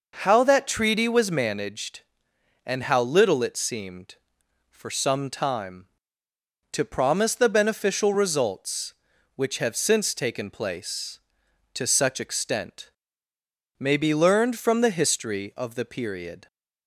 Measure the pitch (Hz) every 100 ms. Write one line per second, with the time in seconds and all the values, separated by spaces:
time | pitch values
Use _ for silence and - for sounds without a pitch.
0 | _ - 185 226 254 277 - - 220 220
1 | 233 233 202 156 113 104 101 104 - -
2 | _ _ _ _ _ _ - 131 120 131
3 | 120 165 214 139 117 - - 113 95 90
4 | 92 - _ _ _ _ _ _ 110 -
5 | 143 135 139 - 143 120 95 92 92 _
6 | _ _ _ _ _ _ _ - 139 -
7 | 131 175 220 - 240 208 208 214 202 -
8 | 208 202 196 147 117 92 - - - _
9 | _ _ _ - 131 - 127 - - 220
10 | - - 127 - 104 - 104 85 - -
11 | - - _ _ _ _ _ - 123 -
12 | 135 - 117 - - 117 90 - - _
13 | _ _ _ _ _ _ _ _ 135 143
14 | 156 151 170 208 240 233 - 226 233 175
15 | 147 - 117 98 101 - 123 120 117 -
16 | 113 92 85 90 - _ _ _